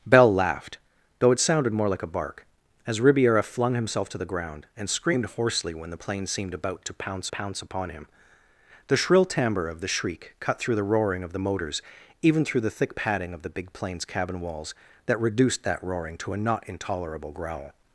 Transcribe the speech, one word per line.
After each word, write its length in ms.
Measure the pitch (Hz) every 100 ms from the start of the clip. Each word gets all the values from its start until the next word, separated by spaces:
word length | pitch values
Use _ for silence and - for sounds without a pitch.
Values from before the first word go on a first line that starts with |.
Bell 280 | - 127 120
laughed, 460 | 95 92 73 - - _ _ _ _
though 120 | 123
it 80 | 123
sounded 340 | - 160 123
more 140 | 107 104
like 140 | 92
a 60 | 85
bark, 400 | 87 76 - _ _ _ _ -
as 120 | 107
Ribiera 440 | 131 139 123 110
flung 320 | 101 - 120
himself 340 | 123 110 113 98
to 80 | 90
the 80 |
ground 400 | 90 90 82 76 -
and 140 | - 101
screamed 360 | - 170 131
hoarsely 500 | 107 - 117 - 87
when 160 | 80 82
the 60 | 85
plane 280 | - 98
seemed 300 | 95 - 95
about 280 | 90 98 90
to 80 | -
pounce 360 | - - 95 -
pounce 340 | - 101 95
upon 300 | - 95 90
him. 180 | 78 73 _ _ _ _ _ _ - -
The 80 | 135
shrill 300 | - 185 185
timbre 420 | - 120 98 82
of 120 | 82
the 80 | 92
shriek 460 | - 101 80 - _
cut 180 | - 127
through 180 | - 107
the 80 |
roaring 380 | 101 110 107 92
of 120 | 87
the 40 | 95
motors, 440 | 98 98 80 - - - - _
even 240 | 160 156 147
through 160 | 127
the 80 | 110
thick 260 | - 135
padding 400 | - 113 101 87
of 80 | 87
the 60 | 90
big 240 | 95 90
plane's 320 | - 98 87
cabin 360 | - 101 90 92
walls 320 | 85 80 78 - - _ -
that 140 | 110
reduced 440 | 113 107 127 -
that 180 | 98 87
roaring 340 | 90 90 80 85
to 140 | -
a 60 | 98
not 240 | 110 113 -
intolerable 640 | 90 - 92 85 78 76
growl. 400 | 78 82 78 71 _ _